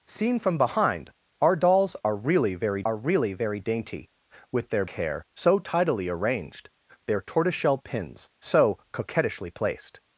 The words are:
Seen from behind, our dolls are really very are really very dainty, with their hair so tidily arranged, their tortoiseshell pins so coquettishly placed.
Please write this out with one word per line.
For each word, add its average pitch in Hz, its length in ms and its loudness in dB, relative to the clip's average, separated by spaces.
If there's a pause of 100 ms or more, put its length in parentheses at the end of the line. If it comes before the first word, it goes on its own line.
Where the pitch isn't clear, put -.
Seen 240 320 -2
from 180 180 0
behind, 123 560 0 (300)
our 175 120 6
dolls 185 480 4
are 107 120 2
really 113 400 2
very 101 280 0
are 113 120 -2
really 123 380 0
very 104 240 -2
dainty, 104 540 -4 (400)
with 120 180 -2
their 101 200 0
hair 78 460 -4
so 190 240 4
tidily 151 500 0
arranged, 90 640 -4 (340)
their 104 160 0
tortoiseshell 165 640 0
pins - 480 -8 (100)
so 127 380 4 (120)
coquettishly - 600 -4
placed. - 500 -6 (160)